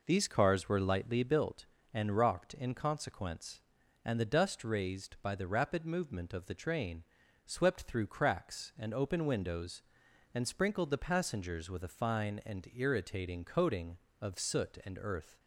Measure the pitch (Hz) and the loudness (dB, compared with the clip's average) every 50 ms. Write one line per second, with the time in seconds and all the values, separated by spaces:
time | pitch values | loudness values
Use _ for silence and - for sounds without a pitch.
0 | _ - 160 202 - - - - 104 95 98 92 - - 104 98 95 95 95 98 | _ 4 4 4 4 2 6 8 8 8 8 6 4 2 2 4 4 4 4 2
1 | 98 113 117 120 123 123 151 156 113 90 - - - _ _ _ _ _ - 110 | 2 0 0 0 4 4 4 2 2 0 -4 -12 -20 _ _ _ _ _ -2 0
2 | 107 104 101 107 120 117 92 87 - _ - - 123 123 123 - - 151 151 143 | 0 2 4 6 6 6 4 2 -8 _ -8 -4 -4 -4 -2 0 0 -2 -2 -2
3 | - - - - 101 87 82 - - - - - _ _ _ _ _ _ _ _ | -6 -10 -8 -6 -6 -6 -6 -6 -10 -14 -14 -16 _ _ _ _ _ _ _ _
4 | _ 117 117 117 117 107 143 156 190 190 - - - 113 110 104 95 92 95 98 | _ -2 0 0 0 2 4 4 4 2 0 -6 -2 0 0 2 2 0 -2 -6
5 | - - - - - 101 101 98 95 87 101 117 143 - - 170 165 165 165 180 | -8 -12 -16 -6 -4 -4 -4 -2 -2 0 2 2 2 2 0 -4 -4 -2 -4 -4
6 | 180 139 110 87 87 85 - 90 85 - 95 - - 160 165 160 113 87 82 82 | -4 -4 -4 -6 -6 -4 -6 -8 -6 -6 -10 -6 -4 -2 -2 -2 -2 -4 -6 -10
7 | - _ _ _ _ _ _ _ _ - - - 170 185 - - - - - 117 | -12 _ _ _ _ _ _ _ _ -12 -2 2 2 2 2 2 -12 -4 -2 -2
8 | 104 - - - 147 135 98 87 - - - - - - _ - 113 110 123 131 | -2 -2 -2 2 2 2 2 2 -4 -12 -12 -12 -12 -14 _ -8 -6 -4 0 0
9 | 139 135 185 170 160 147 127 104 90 87 85 85 85 90 - - _ _ _ _ | 0 0 0 0 2 0 0 0 0 -2 -2 -4 -4 -8 -10 -14 _ _ _ _
10 | _ _ _ _ _ _ - 123 123 - - - 185 202 202 185 175 147 143 - | _ _ _ _ _ _ -4 -2 -2 -2 0 0 0 0 2 -2 0 0 0 -2
11 | - - 180 185 175 - - 104 87 90 87 82 80 87 95 87 90 85 - - | 0 0 2 2 2 0 -4 -4 -4 -4 -4 -4 -4 -6 -6 -6 -6 -8 -4 -2
12 | 117 113 113 110 107 104 101 104 - - 104 92 82 - - 123 127 139 131 104 | 0 0 2 0 0 -2 -4 -6 -8 -8 -8 -8 -10 -10 -6 -2 0 0 0 0
13 | 90 - - 95 92 87 87 87 87 - - 170 180 165 113 87 82 85 87 - | -2 -4 -6 -4 -4 -4 -4 -6 -8 -2 0 2 2 2 0 -2 -6 -8 -12 -14
14 | _ _ _ _ 107 101 92 - - - - 151 95 - - - - 101 92 95 | _ _ _ _ -8 -6 -6 -4 -4 -2 0 -2 -2 -2 -8 -14 -12 -10 -10 -8
15 | - 104 95 82 - - - _ _ | -4 -4 -4 -4 -6 -12 -20 _ _